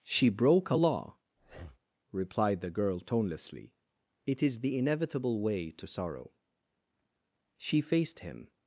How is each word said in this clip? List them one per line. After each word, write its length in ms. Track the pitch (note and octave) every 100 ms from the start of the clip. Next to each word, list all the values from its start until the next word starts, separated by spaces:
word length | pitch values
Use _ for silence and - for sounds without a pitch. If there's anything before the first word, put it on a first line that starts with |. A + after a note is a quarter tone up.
"She 260 | - - B2
broke 400 | G2+ C3 F3+ F3+
a 40 |
law," 440 | E3 E3 G#2 - - _ _ _ - E2+ - _ _ _
replied 520 | F#2+ F#2+ - G#2 F#2+
the 80 | F2+
girl 280 | F2+ G2+ F2+
tonelessly. 760 | - A#2 G#2 D#2 - A#1+ G#1+ _ _ _ _ _ -
"It 160 | C3
is 180 | D3 A#2
the 160 | C3 C3+
inevitable 640 | C3+ D3+ E3 C#3+ B2 A2+
way 300 | G#2+ G2+ E2
to 160 | - -
sorrow." 460 | - F2+ C2+ B1 _ _ _ _ _ _ _ _ _ _ _ _ _
She 240 | - D3+
faced 400 | C#3+ E3 D#3+ -
him. 300 | F2 - - _